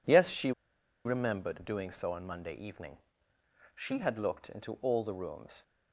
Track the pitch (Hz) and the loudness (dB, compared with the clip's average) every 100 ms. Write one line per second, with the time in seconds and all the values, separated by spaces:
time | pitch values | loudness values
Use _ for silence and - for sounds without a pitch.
0 | - 165 175 - 135 127 _ _ _ _ | 10 8 8 -2 0 -2 _ _ _ _
1 | 120 127 120 101 87 80 90 104 92 - | -2 0 2 0 -4 -6 -4 -4 -4 -4
2 | 87 87 90 87 85 78 104 - 78 69 | -4 -4 -6 -8 -8 -8 -10 -10 -14 -14
3 | _ _ _ _ _ _ - - - 269 | _ _ _ _ _ _ -20 -14 -6 0
4 | 175 110 101 - - 107 - - 131 117 | 0 0 -2 -2 -10 -12 -10 -2 2 2
5 | 107 92 87 76 - - _ _ _ | 0 -4 -6 -8 -12 -18 _ _ _